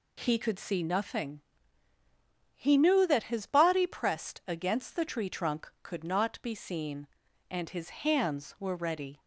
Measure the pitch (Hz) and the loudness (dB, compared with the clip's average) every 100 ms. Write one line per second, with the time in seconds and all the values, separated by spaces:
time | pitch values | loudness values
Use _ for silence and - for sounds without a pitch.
0 | _ - - 233 - 196 - 185 165 185 | _ -4 0 0 0 -4 -2 -2 0 0
1 | 202 233 143 147 _ _ _ _ _ _ | -2 -4 -4 -8 _ _ _ _ _ _
2 | _ _ _ _ _ _ 269 277 330 381 | _ _ _ _ _ _ 4 6 8 6
3 | 359 320 - 233 - 285 349 370 359 - | 6 2 2 -6 2 6 6 4 0 0
4 | 214 160 - - - 170 180 233 - - | -2 -2 -8 -12 -6 -4 0 -2 -4 -4
5 | 320 - 196 - 165 151 - _ - 165 | -4 -2 -4 -2 -2 -2 -8 _ -10 -8
6 | 165 190 226 - 240 220 - 170 151 143 | -2 0 0 -4 -8 -8 -6 -4 -4 -6
7 | 147 _ _ _ _ 180 165 175 165 - | -10 _ _ _ _ -6 -4 -6 -8 -4
8 | 302 302 180 143 - - 196 180 165 156 | 0 2 2 -2 -8 -8 -6 -2 -4 -4
9 | 139 143 | -8 -12